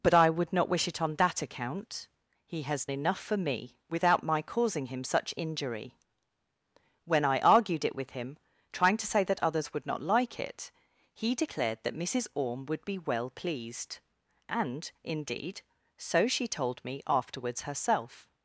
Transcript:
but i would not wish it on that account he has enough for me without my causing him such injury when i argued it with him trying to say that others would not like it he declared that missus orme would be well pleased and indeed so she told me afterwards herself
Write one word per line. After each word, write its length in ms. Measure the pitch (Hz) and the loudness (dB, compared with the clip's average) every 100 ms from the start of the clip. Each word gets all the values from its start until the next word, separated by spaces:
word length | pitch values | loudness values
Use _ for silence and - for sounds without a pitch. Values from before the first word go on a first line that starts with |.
but 100 | 180 | 8
i 160 | 170 160 | 8 8
would 220 | 160 170 | 4 0
not 180 | 185 - | 2 2
wish 180 | 175 - | 2 0
it 140 | - | -2
on 140 | 160 | -4
that 260 | 151 180 - | 2 2 2
account 640 | - - 123 170 - - - _ _ _ | -8 -6 -6 -6 -8 -14 -14 _ _ _
he 180 | _ 165 | _ -8
has 240 | 139 143 - | -4 -4 -2
enough 300 | 139 156 190 | -2 0 -2
for 180 | - 208 | -2 -2
me 400 | 160 117 117 _ _ | 0 -2 -6 _ _
without 360 | 165 175 175 | 0 4 4
my 180 | - 156 | 2 -2
causing 440 | - 233 233 165 131 | 0 -2 0 -2 -6
him 180 | 131 | -8
such 300 | 131 156 - - | -2 -2 -2 -6
injury 600 | 160 156 135 113 120 _ _ _ _ _ _ _ _ _ _ _ | -6 -4 -6 -6 -10 _ _ _ _ _ _ _ _ _ _ _
when 200 | - 160 | 0 2
i 160 | 147 135 | 4 6
argued 440 | 160 220 202 160 | 8 8 6 0
it 120 | - - | 0 -2
with 140 | 135 | -8
him 280 | 131 123 151 _ _ _ | -8 -8 -10 _ _ _
trying 260 | - 180 214 | 2 2 4
to 80 | - | 2
say 180 | 214 | 2
that 180 | 185 196 | 2 2
others 300 | 165 156 - | 2 0 -2
would 140 | 147 143 | -6 -4
not 160 | 131 | -4
like 380 | 160 226 254 - | 0 0 0 -6
it 320 | - - - _ _ _ _ | -8 -8 -16 _ _ _ _
he 200 | - 220 | -4 -2
declared 480 | 247 311 - 117 113 | 0 -2 -2 -2 -2
that 100 | - | -6
missus 340 | 120 170 254 - | -4 -2 -2 -2
orme 320 | 147 127 123 135 | -2 -2 -4 -6
would 180 | 156 | -6
be 140 | - 196 | -6 -6
well 320 | 151 117 123 | -2 -2 -2
pleased 680 | - 175 139 117 117 - - _ _ _ _ - | -6 -6 -6 -8 -10 -12 -14 _ _ _ _ -6
and 400 | 233 165 135 - _ | -4 -2 -6 -10 _
indeed 600 | - 156 147 120 - - _ _ _ _ | -6 -6 -4 -6 -8 -12 _ _ _ _
so 320 | - - 233 | 2 4 4
she 200 | - 247 | 0 -4
told 360 | - 127 127 | -2 -2 -4
me 180 | 123 139 - | -8 -8 0
afterwards 560 | 139 - - 123 120 | 0 0 -6 -6 -4
herself 680 | - 143 - 196 117 - - _ | -6 -4 2 2 0 -16 -20 _